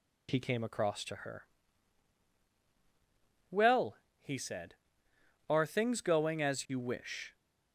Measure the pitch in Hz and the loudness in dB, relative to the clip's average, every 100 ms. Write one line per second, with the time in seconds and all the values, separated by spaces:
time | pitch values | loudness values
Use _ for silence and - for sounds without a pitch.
0 | _ _ - 131 127 120 113 - 104 - | _ _ -2 -2 0 -2 -2 0 0 0
1 | - 101 113 104 - _ _ _ _ _ | -10 -10 -10 -12 -16 _ _ _ _ _
2 | _ _ _ _ _ _ _ _ _ _ | _ _ _ _ _ _ _ _ _ _
3 | _ _ _ _ _ 185 226 247 123 - | _ _ _ _ _ 4 6 6 2 -6
4 | _ _ - 131 - 101 85 - _ _ | _ _ -8 -6 -6 -8 -10 -16 _ _
5 | _ _ _ _ - 156 156 - 233 240 | _ _ _ _ 0 0 2 0 0 0
6 | - 160 156 160 143 135 - 131 123 117 | 2 4 4 2 0 0 -4 -4 -2 -4
7 | - - - _ _ _ _ | -6 -10 -10 _ _ _ _